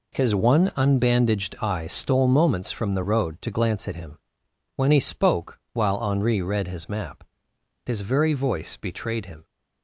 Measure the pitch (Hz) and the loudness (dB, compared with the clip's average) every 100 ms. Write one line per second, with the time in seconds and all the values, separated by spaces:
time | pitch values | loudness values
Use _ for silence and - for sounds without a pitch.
0 | _ - 127 101 110 147 185 - 135 135 | _ -2 0 2 4 4 2 2 2 4
1 | 123 120 117 107 - - 107 90 80 - | 4 2 2 2 -2 -4 -4 -4 -2 -2
2 | - 131 127 135 165 92 92 - 104 95 | 0 2 4 4 2 0 -4 -4 -2 0
3 | 90 110 85 80 - 101 117 107 - 82 | 0 0 0 -4 -6 0 0 0 -4 -6
4 | 78 76 _ _ _ _ _ - 135 147 | -10 -16 _ _ _ _ _ -2 2 4
5 | - - 190 92 - - _ 117 104 101 | 2 2 2 2 -4 -20 _ 0 0 2
6 | 107 101 110 107 90 104 92 90 - 104 | 0 0 2 0 0 -2 -2 -6 -6 -6
7 | 85 - - _ _ _ _ _ - 110 | -6 -12 -20 _ _ _ _ _ -6 -4
8 | 98 135 156 139 135 87 - - 98 - | -2 0 0 0 0 -2 -4 -6 -8 -6
9 | 117 117 92 80 - _ _ _ | -4 -6 -6 -14 -18 _ _ _